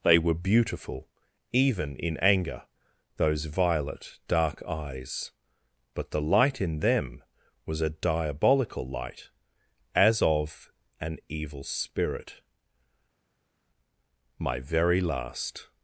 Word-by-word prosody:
They 85 -1 +8
were 85 +2 0
beautiful 110 - +1 0.5
even 110 - +2
in 85 -2 -2
anger, 95 -3 +3 0.5
those 75 -1 +2
violet 80 -1 -1
dark 80 -3 +1
eyes; 70 -5 -5 0.6
but - - -6
the 75 - -1
light 125 - +4
in 80 -5 -1
them - - +1 0.5
was 80 0 -3
a 80 - +2
diabolical 80 - +1
light, 70 - -8 0.6
as 110 +2 +6
of 75 -1 0 0.3
an 80 +1 -5
evil 75 -2 -6
spirit. - - -1 2.0
"My 60 +1 -2
very 85 +6 +2
last." 70 -9 -4
80 Hz, 100 wpm, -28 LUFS, 75-90 Hz, 2.0 s, They